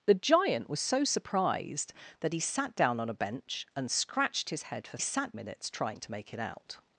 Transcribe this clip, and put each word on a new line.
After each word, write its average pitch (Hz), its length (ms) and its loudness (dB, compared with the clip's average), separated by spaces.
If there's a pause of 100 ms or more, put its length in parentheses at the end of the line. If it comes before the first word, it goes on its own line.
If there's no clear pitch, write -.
The 202 80 10
giant 269 520 4
was 147 120 -2
so 269 240 2
surprised - 880 0 (280)
that 156 120 0
he 170 60 0
sat 262 360 -4
down 123 240 4
on 117 100 -2
a 113 40 -4
bench, - 640 -4
and 127 160 -2
scratched - 580 0
his 160 140 -4
head - 240 -8
for - 100 -12
sat - 360 -4
minutes, - 380 -8
trying 113 300 -4
to - 120 -10
make 107 220 -8
it 113 60 -6
out. - 400 -8 (200)